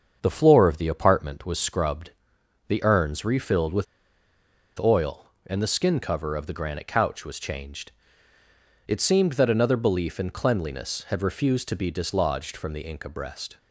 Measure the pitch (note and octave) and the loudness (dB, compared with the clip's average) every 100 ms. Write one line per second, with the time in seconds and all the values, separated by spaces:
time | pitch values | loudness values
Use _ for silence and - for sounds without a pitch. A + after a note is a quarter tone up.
0 | _ _ G2+ - D#3 C#3+ F#2 D#2 E2 D2+ | _ _ -4 4 8 8 8 4 -4 4
1 | G2 F#2+ D2+ C2+ F2+ E2+ - F#2 D#2 D2+ | 6 6 0 -8 -6 -2 -2 0 -2 -2
2 | D#2 _ _ _ _ _ _ G2+ G#2 G2+ | -10 _ _ _ _ _ _ 0 4 2
3 | D2+ D2+ G#2+ C3 - F#2 D#2+ F#2+ - _ | 2 -4 -2 -4 0 0 0 -2 -4 _
4 | _ _ _ _ _ _ _ - A2+ G2+ | _ _ _ _ _ _ _ 0 2 4
5 | D2+ - _ _ - G2 G#2+ - F3+ D#3+ | 2 -6 _ _ -6 -4 -2 0 0 0
6 | - D#2+ D2+ D2+ D2+ D#2 D#2 D2 - A#2 | -2 -4 -2 -6 -6 -6 -6 -6 -2 0
7 | D#2+ - D2+ - - C#2+ C#2 C#2 - _ | 0 -2 -12 -10 -8 -8 -10 -14 -16 _
8 | _ _ _ _ _ _ _ _ - G#2+ | _ _ _ _ _ _ _ _ -6 0
9 | - F#3+ F#3 C3 B2 A2 A#2+ B2 A#2 F2+ | 2 4 2 2 2 4 2 2 2 0
10 | E2+ - F#2 - C3 G#2+ D#2 C2 - - | -2 -4 -6 -2 0 0 -4 -8 -8 -10
11 | - F#2+ F#2+ - C#3+ B2+ - F#2 F2+ E2 | -6 -2 -2 0 0 0 -2 -4 -2 -4
12 | E2+ F#2+ D#2+ C#2 - - D#2 D2+ D2+ D2+ | -2 0 0 -2 -8 -10 -8 -8 -8 -10
13 | - D2 C2+ - - - _ | -10 -10 -10 -12 -16 -16 _